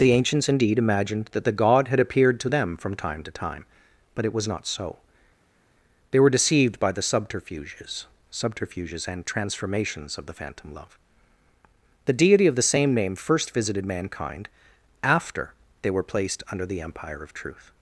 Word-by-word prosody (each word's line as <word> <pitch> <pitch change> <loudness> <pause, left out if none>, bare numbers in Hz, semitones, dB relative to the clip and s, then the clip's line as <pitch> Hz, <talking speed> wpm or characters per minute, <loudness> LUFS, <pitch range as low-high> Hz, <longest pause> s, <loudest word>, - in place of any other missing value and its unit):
The 130 -1 +8
ancients 140 +4 +3
indeed 120 -5 +3
imagined 105 0 0
that - - -3
the 120 - +2
god 120 +5 +4
had 135 0 +2
appeared 130 -1 +4
to 125 - -3
them 125 - 0
from 100 +1 -6
time 80 -5 -7
to - - -13
time; - - -9 0.5
but 115 - -3
it 110 0 -2
was 110 -1 -2
not 95 -7 -6
so. - - -5 1.1
They 130 - +4
were 135 -1 +7
deceived 130 -6 +4
by - - +2
the - - -6
subterfuges 75 -1 -5 0.2
subterfuges 85 -2 -6
and 90 -1 -8
transformations 100 -7 -4
of - - -14
the - - -12
Phantom 75 - -14
Love. 75 - -19 1.1
The 140 - +1
deity 195 +3 +8
of 145 -6 +3
the 125 - +5
same 140 -1 +4
name 95 -5 0
first 160 - 0
visited 105 -4 -2
mankind 95 0 -8 0.5
after - - 0 0.3
they 100 - -1
were 95 -1 -3
placed 95 0 -3
under 95 -3 -6
the 95 -3 -6
empire 75 -1 -11
of 75 - -17
Truth. - - -13
110 Hz, 170 wpm, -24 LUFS, 95-130 Hz, 1.1 s, The